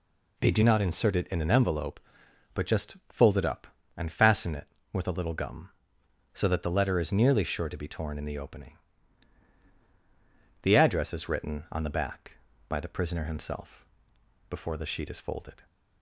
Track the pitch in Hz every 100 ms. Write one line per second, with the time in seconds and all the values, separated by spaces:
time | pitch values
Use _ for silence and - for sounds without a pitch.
0 | _ _ _ _ 113 92 113 107 98 -
1 | 107 92 85 87 78 120 101 76 73 -
2 | _ _ - _ _ - 101 107 - -
3 | _ - 113 95 82 - - _ _ -
4 | 82 - 110 107 87 73 - _ _ 95
5 | 90 87 85 78 67 62 90 _ _ _
6 | _ _ _ - 95 90 87 92 98 90
7 | 82 101 127 123 90 - 80 73 73 -
8 | 78 73 73 73 71 69 - - _ _
9 | _ _ _ _ _ _ _ _ _ _
10 | _ _ _ _ _ _ 92 110 147 85
11 | 73 80 - 78 - 76 76 82 78 78
12 | 69 - - - _ _ _ 76 76 -
13 | 85 85 76 78 - - - - _ _
14 | _ _ _ _ _ - - 78 78 -
15 | 76 - - 73 - - _ _ _ _